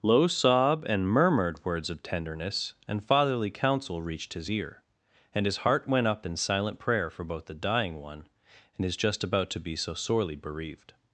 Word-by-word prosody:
Low 115 +9 +7
sob 150 -3 +4
and 95 -3 +1
murmured 100 - +4
words 85 -3 -2
of 80 - -9
tenderness 80 +2 -4
and 105 0 -4
fatherly 130 -5 +3
counsel 135 -10 -1
reached 80 -1 -7
his 85 +2 -7
ear, 105 -1 -4 0.5
and 105 -1 0
his 100 -1 +1
heart 140 +3 +2
went 130 -4 +3
up 105 -2 -1
in 85 -2 -5
silent 100 +3 0
prayer - - +1
for 85 - -10
both 80 -1 -8
the - - -11
dying 95 -1 -1
one 75 +1 -14 0.5
and 95 - -1
his 90 -1 -2
just 105 0 0
about 95 -2 0
to - - -4
be 80 -2 -7
so 85 - -3
sorely 90 -2 -1
bereaved. 75 +2 -10
100 Hz, 190 wpm, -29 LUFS, 85-120 Hz, 0.5 s, Low